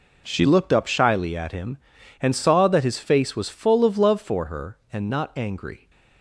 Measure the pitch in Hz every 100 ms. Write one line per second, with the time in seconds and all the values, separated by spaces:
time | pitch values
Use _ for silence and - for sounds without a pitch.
0 | _ _ - - 139 180 - 117 - -
1 | 123 104 87 82 82 90 98 135 _ _
2 | - _ 131 131 - 165 190 185 127 -
3 | - 143 131 - 101 - 220 226 233 202
4 | 202 208 - 95 82 76 76 - _ 107
5 | 101 139 156 - 110 95 - - _ _
6 | _ _